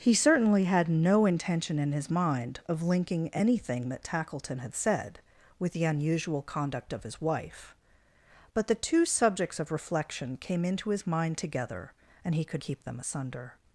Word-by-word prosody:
He 240 Hz, -2 st, +6 dB
certainly 220 Hz, -5 st, +7 dB
had 180 Hz, -2 st, +3 dB
no 185 Hz, +6 st, +6 dB
intention 170 Hz, -2 st, 0 dB
in 145 Hz, 0 st, 0 dB
his 145 Hz, -1 st, -3 dB
mind 150 Hz, -8 st, 0 dB
of 165 Hz, -2 st, -2 dB
linking 175 Hz, -1 st, +1 dB
anything 195 Hz, -, +1 dB
that 130 Hz, -, -8 dB
Tackleton 155 Hz, -5 st, -5 dB
had 125 Hz, -3 st, -10 dB
said, -, -, 0 dB, 0.4 s
with 180 Hz, -2 st, -2 dB
the 165 Hz, -, -1 dB
unusual 155 Hz, -1 st, 0 dB
conduct 140 Hz, -3 st, -5 dB
of -, -, -7 dB
his 110 Hz, +5 st, -11 dB
wife; 160 Hz, 0 st, -4 dB, 0.8 s
but 220 Hz, -2 st, +2 dB
the 230 Hz, -, +4 dB
two 330 Hz, +9 st, +3 dB
subjects 215 Hz, -, +2 dB
of 160 Hz, -1 st, -4 dB
reflection 150 Hz, -4 st, -4 dB
came 175 Hz, +2 st, -2 dB
into 190 Hz, +3 st, -2 dB
his 205 Hz, -1 st, -1 dB
mind 165 Hz, -2 st, -1 dB
together, 135 Hz, -, -6 dB, 0.3 s
and 175 Hz, -, 0 dB
he 160 Hz, +1 st, +1 dB
could 160 Hz, 0 st, -7 dB
keep 140 Hz, -, -8 dB
them 120 Hz, -, -9 dB
asunder. 125 Hz, -3 st, -7 dB
165 Hz, 170 wpm, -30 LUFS, 145-185 Hz, 0.8 s, certainly